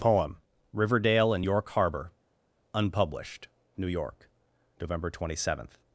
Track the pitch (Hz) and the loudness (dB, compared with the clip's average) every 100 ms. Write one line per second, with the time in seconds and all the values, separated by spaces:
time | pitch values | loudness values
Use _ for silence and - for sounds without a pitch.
0 | 117 101 76 - _ _ _ 107 107 120 | 4 4 2 -6 _ _ _ -2 2 4
1 | 110 110 110 98 92 101 - - 90 76 | 4 4 4 2 2 0 0 0 0 0
2 | 82 _ _ _ _ _ _ 107 104 104 | -10 _ _ _ _ _ _ -2 -2 0
3 | 90 69 - - - _ _ - 95 87 | 0 -2 -12 -16 -20 _ _ -8 -4 -4
4 | 69 - _ _ _ _ _ _ 82 87 | -6 -12 _ _ _ _ _ _ -6 -4
5 | 85 - 85 78 - 73 - _ _ | -6 -6 -6 -4 -4 -4 -8 _ _